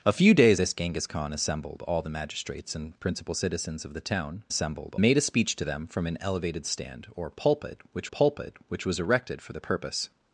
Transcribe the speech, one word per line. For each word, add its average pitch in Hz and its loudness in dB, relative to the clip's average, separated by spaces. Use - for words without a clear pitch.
A 104 6
few 202 8
days 113 8
this 90 2
Genghis 87 -4
Khan 76 -4
assembled 76 -4
all 85 0
the 82 -8
magistrates 76 -8
and 80 -8
principal 85 -4
citizens 80 -4
of 73 -12
the 78 -8
town, 90 -6
assembled 76 -4
made 120 6
a 143 6
speech - 0
to - -4
them 73 -4
from 85 -2
an 82 -4
elevated 87 -2
stand 65 -8
or 85 -8
pulpit - 0
which - -6
pulpit - 0
which - -4
was 87 0
erected 87 0
for - -16
the - -8
purpose. - -4